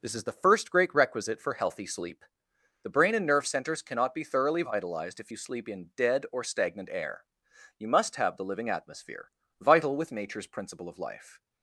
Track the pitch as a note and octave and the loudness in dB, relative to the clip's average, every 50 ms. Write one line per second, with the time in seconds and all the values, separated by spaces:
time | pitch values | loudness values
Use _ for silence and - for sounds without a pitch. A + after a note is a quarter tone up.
0 | - A2+ G#2 A2+ - - - _ - F#3 G#3+ A3 - - - F3+ F#3 - - D3 | -8 -6 -6 -4 -6 -6 -8 _ 4 4 4 4 2 2 4 4 4 6 6 4
1 | C3+ - - A#2 G2+ A2 A2 - - C#3+ - - G#2+ F2 - - G2+ - - - | 4 6 4 -4 -4 -4 -6 -4 -4 -6 -2 0 -2 -2 -2 -4 -10 -8 -6 -6
2 | F2 E2+ D#2+ _ - _ _ _ _ _ _ _ _ _ _ _ _ G#2+ - C#3 | -6 -8 -8 _ -20 _ _ _ _ _ _ _ _ _ _ _ _ 0 4 4
3 | E3 G3+ A3+ A3 F#3+ D3 C#3+ C#3+ - - - C3+ B2+ D#3 D#3+ D3+ - - C3 A#2 | 4 4 4 0 2 2 2 2 2 0 -4 -2 -2 -2 -6 -6 -6 -6 0 0
4 | B2 B2+ - D#3+ D3 - - C3 C3 D3 D#3+ E3+ D3+ - G#2+ G#2 F2+ F2 E2+ D#2+ | 0 0 0 -6 -6 0 0 2 2 2 0 0 -2 0 -2 -2 -2 -2 -4 -4
5 | E2 F2+ - - A2 - A2+ G#2+ - - C3 A#2+ G#2+ A2+ G2+ F#2 F2 E2+ _ - | -6 -6 -8 -12 -14 -12 -12 -14 -8 -8 -8 -6 -6 -8 -10 -10 -10 -14 _ 2
6 | B2 A#2+ B2+ C#3 - - - B2+ A#2 - - - G2 F2 - G2+ F#2+ - F#2 F2+ | 4 4 4 2 0 -4 -6 -6 -6 -4 0 0 0 0 -2 -6 -10 -6 -6 -6
7 | D#2 - - - _ _ _ _ _ _ _ - - - _ _ G#2+ A2 C3 F#3 | -4 -6 -8 -12 _ _ _ _ _ _ _ -20 -20 -20 _ _ -4 2 2 2
8 | A3 - - - A2+ F2+ F2+ - F#2+ F#2+ G2 F#2 A#2 A#2 F#2+ D#2 _ - D2 - | 2 2 -2 0 0 0 0 -2 -6 -6 -4 -4 -2 -2 -4 -4 _ -10 -18 -18
9 | - - - G1+ G1+ _ _ _ _ _ _ _ F#2 C3+ D#3+ E3 D3 C#3 C#3 C#3+ | -16 -14 -16 -16 -16 _ _ _ _ _ _ _ 6 6 6 6 6 0 -2 -2
10 | E3 - B2 G#2+ G2+ G2 - A2 F#2+ - - - G2 F2+ - E2+ F#2 F2 F2 F2+ | -4 -4 -6 -8 -6 -6 -8 -10 -10 -8 -10 -10 -10 -10 -12 -12 -12 -12 -8 -8
11 | E2 A1+ G1+ - - - - - _ _ _ _ | -8 -8 -8 -12 -18 -20 -20 -20 _ _ _ _